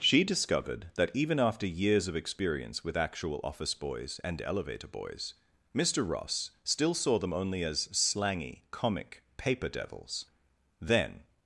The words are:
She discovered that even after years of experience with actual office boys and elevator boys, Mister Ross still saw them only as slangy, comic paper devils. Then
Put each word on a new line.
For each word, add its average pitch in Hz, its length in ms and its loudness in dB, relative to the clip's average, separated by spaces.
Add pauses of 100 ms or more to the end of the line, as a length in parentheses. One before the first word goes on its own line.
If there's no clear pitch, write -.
She 147 220 6
discovered 78 720 0
that 87 180 4
even 151 260 2
after 110 280 2
years 95 400 4
of 85 80 -4
experience 78 680 -2
with 80 140 -2
actual 78 460 -2
office 76 320 -4
boys 67 480 -6
and 82 180 -4
elevator 78 460 -4
boys, 50 480 -8 (400)
Mister 160 280 2
Ross - 460 -2 (140)
still 165 320 2
saw 127 240 2
them 90 140 0
only 92 300 0
as 78 280 -2
slangy, 95 800 0
comic - 500 -2 (160)
paper 127 320 0
devils. - 560 -8 (540)
Then 82 420 2 (240)